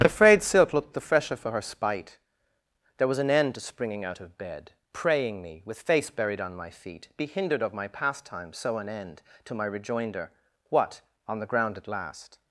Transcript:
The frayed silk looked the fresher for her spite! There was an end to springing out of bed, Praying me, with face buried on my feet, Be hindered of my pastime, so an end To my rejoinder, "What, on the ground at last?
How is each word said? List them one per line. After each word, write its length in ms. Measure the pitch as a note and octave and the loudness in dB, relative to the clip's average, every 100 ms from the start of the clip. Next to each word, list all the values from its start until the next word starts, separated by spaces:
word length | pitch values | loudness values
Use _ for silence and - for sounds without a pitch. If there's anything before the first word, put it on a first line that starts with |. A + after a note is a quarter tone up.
The 80 | E3+ | 4
frayed 320 | - G#3+ G#3 | 8 8 8
silk 320 | - G3 D#3 | 6 4 6
looked 220 | D3 D3 | 2 -2
the 120 | - - | -10 2
fresher 280 | D#3 - | 2 2
for 160 | C3 A#2 | -6 -4
her 100 | A2 | -4
spite! 560 | - - G#2+ G2+ D#2+ - _ _ _ _ _ _ _ _ | -6 -4 -2 -2 -8 -20 _ _ _ _ _ _ _ _
There 100 | C3 | 0
was 120 | C3+ | 2
an 100 | C#3 | 4
end 240 | D3 C#3+ | 4 4
to 80 | A#2 | -2
springing 420 | - - A#2 G#2 | -12 -6 -6 -4
out 160 | F#2 F2+ | -6 -8
of 160 | F2+ | -14
bed, 360 | - F#2 D2+ - _ _ | -12 -10 -10 -14 _ _
Praying 500 | - E3+ D3+ B2 G2+ | -4 0 2 0 -6
me, 180 | E2+ D#2+ | -12 -14
with 200 | G#2 A2 | -12 -8
face 260 | - D#3+ - | 2 2 2
buried 320 | - G#2+ G2 | -4 -2 -2
on 140 | F#2 | -6
my 160 | F2+ E2+ | -8 -12
feet, 380 | - F#2 E2+ - - | -14 -16 -16 -18 -8
Be 100 | D3 | -6
hindered 340 | G3 F#3+ C#3+ | -4 -2 0
of 100 | G#2+ | -2
my 160 | G2+ G2+ | -4 -8
pastime, 640 | - C#3 C#3 - F2+ F2 | -2 -4 -4 -12 -12 -12
so 280 | - B2+ A2 | -6 -4 -4
an 100 | G2+ | -6
end 320 | G#2+ F#2 D2+ _ - | -8 -10 -14 _ -20
To 80 | - | -12
my 120 | A#2 | -6
rejoinder, 680 | G#2 G2+ G#2 A#2 A2+ F#2+ E2 _ _ _ _ | -4 -4 -4 -4 -4 -6 -10 _ _ _ _
"What, 320 | D#3 A2+ - _ _ - | 2 2 -6 _ _ -8
on 100 | A2 | -6
the 140 | G#2+ | -2
ground 260 | A#2+ A2 G2 | 0 0 -4
at 100 | - | -8
last? 520 | G#2 E2 - - - _ | -8 -8 -12 -20 -20 _